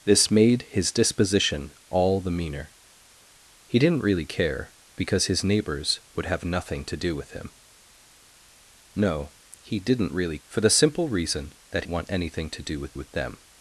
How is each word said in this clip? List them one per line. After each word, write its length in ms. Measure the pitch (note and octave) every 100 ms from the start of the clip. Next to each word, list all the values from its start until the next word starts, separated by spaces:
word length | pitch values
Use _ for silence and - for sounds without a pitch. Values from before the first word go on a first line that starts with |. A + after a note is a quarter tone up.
This 280 | - G2+ -
made 320 | G#2+ A2+ B2
his 280 | - G#2 F2
disposition 800 | - A2+ - G2 G2 - C#2+ C#2 - -
all 300 | F#2 F#2 F#2+
the 100 | F#2
meaner. 400 | F2 E2 D2 D2+ - - - - - - - - - -
He 100 | A#2
didn't 260 | D#3 D#3
really 220 | G#2 F2+
care 460 | D2+ - E2 C2+ - - -
because 320 | - F#2+ F#2+ -
his 160 | F2+
neighbors 580 | F#2+ G#2 G#2 D2 D2 - -
would 100 | -
have 180 | D#2+ E2
nothing 420 | F2 F2+ - D2+
to 120 | C#2 E2+
do 180 | F2
with 160 | D2 -
him. 200 | - - - - - - - - - - - - - - - -
No, 340 | F#2+ G2+ D2+ C#2+ - - -
he 180 | - A2
didn't 340 | F#2+ B2+ F2+
really 260 | F#2 F2 D2+ -
for 140 | -
the 100 | G#2
simple 380 | - D3+ D3 E3
reason 440 | G2 D#2+ D2+ D2 - -
that 140 | F#2 E2+
want 260 | E2+ -
anything 360 | G2 E2+ - D#2+
to 120 | -
do 160 | C#2 D2
with 160 | C#2+
with 160 | - D#2
them. 280 | - B1+ - - -